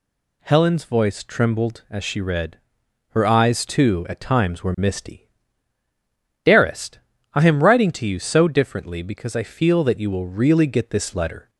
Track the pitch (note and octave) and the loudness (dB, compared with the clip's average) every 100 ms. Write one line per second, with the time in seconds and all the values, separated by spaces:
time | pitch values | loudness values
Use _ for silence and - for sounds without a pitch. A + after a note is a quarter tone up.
0 | _ _ _ _ - D3 E3+ E3+ - A#2 | _ _ _ _ 0 2 2 0 -2 0
1 | G#2 - - - A#2 A2 A#2 - _ G#2 | 0 -4 -12 -2 0 0 -4 -6 _ -10
2 | - G#2 F#2 F2 D#2+ _ _ _ _ _ | -8 -6 -4 -4 -4 _ _ _ _ _
3 | _ A2+ G#2+ A2+ A#2 A#2+ - - C3 F2 | _ 0 2 4 4 0 -4 2 2 0
4 | E2+ - - C3 F#2 E2+ F#2 F2+ G2 - | -6 -12 -2 0 0 -2 -6 -2 -2 -4
5 | - - _ _ _ _ _ _ _ _ | -14 -20 _ _ _ _ _ _ _ _
6 | _ _ _ _ - G#3 F2 - - _ | _ _ _ _ 4 4 2 -4 -16 _
7 | _ _ _ D3 E3 D3 E3+ A#3+ G3 - | _ _ _ 2 4 4 4 4 2 -2
8 | G#2+ F2+ - D#3 E3+ C#3 C3 G2 F2 E2+ | -6 -6 0 2 2 2 0 -6 -8 -10
9 | F2+ G#2 A#2+ A#2 A2+ - E3 E3+ C3+ G2 | -8 -10 -8 -8 -8 -2 0 2 0 -2
10 | G#2 F#2+ F2+ F#2+ C3+ E3 D#3 A#2+ - G#2 | -4 -4 -6 0 2 4 2 -2 -2 -6
11 | - F2+ E2 - _ | -4 -6 -6 -8 _